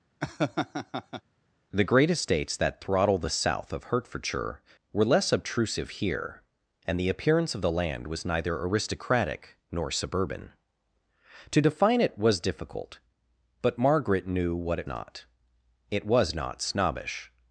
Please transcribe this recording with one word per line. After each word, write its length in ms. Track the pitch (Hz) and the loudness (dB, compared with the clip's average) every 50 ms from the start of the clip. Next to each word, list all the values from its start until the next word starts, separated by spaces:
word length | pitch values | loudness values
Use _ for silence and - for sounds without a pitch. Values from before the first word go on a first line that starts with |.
| _ _ _ _ 156 151 - - 156 131 - - 143 - _ 147 127 _ - 123 - _ - 113 _ _ _ _ _ _ _ _ _ _ | _ _ _ _ -8 -8 -2 -2 -2 -2 0 -4 -6 -4 _ -10 -10 _ -10 -10 -10 _ -16 -16 _ _ _ _ _ _ _ _ _ _
The 120 | - 95 104 | 0 2 2
great 260 | - 113 127 147 165 | 6 6 6 6 4
estates 460 | 175 - - - 92 76 71 - - | 2 -2 0 0 0 0 0 -4 -2
that 240 | - 82 73 - _ | 0 0 0 0 _
throttle 380 | - - 95 92 98 104 98 90 | -4 0 2 4 4 4 4 2
the 120 | 80 78 | 0 -2
south 420 | - - - 90 65 50 - _ | -2 0 0 0 0 -2 -4 _
of 120 | 80 71 - | -8 -10 -4
Hertfordshire 760 | - - 123 - - - 67 - - - 67 55 55 58 - _ _ - _ _ _ | -2 -4 -4 -4 -4 -12 -8 -6 -4 -4 -4 -4 -6 -8 -12 _ _ -20 _ _ _
were 120 | - 104 110 | 0 2 4
less 280 | 110 143 190 - - | 4 4 2 4 2
obtrusive 580 | - 101 - - - 120 113 101 - - 71 - | 0 0 0 -2 0 0 0 0 -2 -6 -6 -8
here, 520 | - - 104 95 73 - 78 78 - - _ _ _ _ _ _ _ _ _ | -6 -4 -2 -2 -2 -2 -6 -10 -12 -16 _ _ _ _ _ _ _ _ _
and 140 | - 87 87 | -2 -2 0
the 100 | 92 92 | 0 0
appearance 460 | 95 - - 151 156 165 165 156 - | 0 0 2 2 2 2 2 -2 -4
of 80 | 107 | -2
the 80 | 87 85 | -2 0
land 380 | 82 87 87 82 67 60 62 76 | 0 0 0 -2 -4 -6 -6 -8
was 160 | 80 - - | -8 -6 -4
neither 320 | 90 82 85 82 87 85 | -2 -2 -2 -2 -2 -4
aristocratic 1000 | - 87 90 98 107 - - 92 - - - 127 120 101 76 - - - - _ _ _ _ | -2 -2 0 0 0 0 -2 -6 -8 -2 0 0 0 0 -2 -4 -8 -12 -20 _ _ _ _
nor 220 | - 85 80 69 | -4 -4 -4 -2
suburban. 580 | - - - 73 - 92 95 73 58 50 - - _ _ _ _ _ _ _ _ _ _ _ _ _ _ _ _ - - - - | -4 -6 -6 -2 -2 -2 -2 -2 -4 -10 -12 -16 _ _ _ _ _ _ _ _ _ _ _ _ _ _ _ _ -20 -20 -14 0
To 100 | - 156 | 2 4
define 380 | 143 156 147 - 196 214 247 240 | 4 4 4 4 2 4 4 4
it 180 | 214 - - 104 | 2 0 0 2
was 220 | 104 113 104 92 | 2 2 2 2
difficult, 580 | - 98 85 - - - - 50 50 _ - - _ _ _ _ _ _ _ _ _ _ _ _ | -2 -4 -4 -4 -12 -10 -10 -10 -10 _ -18 -20 _ _ _ _ _ _ _ _ _ _ _ _
but 160 | - 120 - - | -2 0 0 4
Margaret 480 | 123 139 151 156 123 107 98 92 90 | 4 4 4 4 4 2 0 2 2
knew 300 | 92 92 90 87 85 85 | 0 0 0 0 0 0
what 240 | 87 87 82 85 82 | -2 -2 -2 -2 -2
it 80 | 80 | -4
not: 400 | 69 62 57 52 - _ - - _ _ _ _ _ _ _ _ _ _ _ _ _ | -6 -8 -8 -8 -12 _ -20 -20 _ _ _ _ _ _ _ _ _ _ _ _ _
it 160 | 104 101 - | -4 -4 2
was 280 | 104 117 127 104 80 73 | 4 4 4 4 2 0
not 280 | 78 67 64 - - | -4 -6 -6 -6 -8
snobbish. 680 | - - - 98 95 82 65 - - - - - - - _ _ _ _ | -8 -4 0 0 0 0 0 -2 -8 -10 -10 -12 -12 -16 _ _ _ _